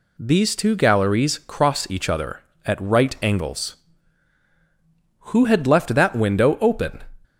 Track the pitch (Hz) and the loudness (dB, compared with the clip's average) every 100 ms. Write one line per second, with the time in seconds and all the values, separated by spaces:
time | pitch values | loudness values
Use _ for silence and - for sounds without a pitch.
0 | _ - 113 175 214 - 214 214 123 101 | _ -14 0 2 2 -2 -2 2 4 4
1 | 98 104 147 - - - 143 135 - 92 | 2 0 0 -4 -12 -2 0 0 -6 -6
2 | - 80 71 - _ _ - 101 98 113 | -4 -4 -6 -12 _ _ -6 -6 0 0
3 | 131 - 107 101 76 69 - - _ _ | 0 -2 -2 -2 -4 -8 -12 -12 _ _
4 | _ _ _ _ _ _ _ _ _ _ | _ _ _ _ _ _ _ _ _ _
5 | _ _ - 226 247 214 131 160 - 117 | _ _ -2 0 2 2 4 2 2 0
6 | 117 117 107 98 123 - 226 226 78 - | 2 0 0 2 2 2 0 0 -6 -8
7 | - - _ | -18 -20 _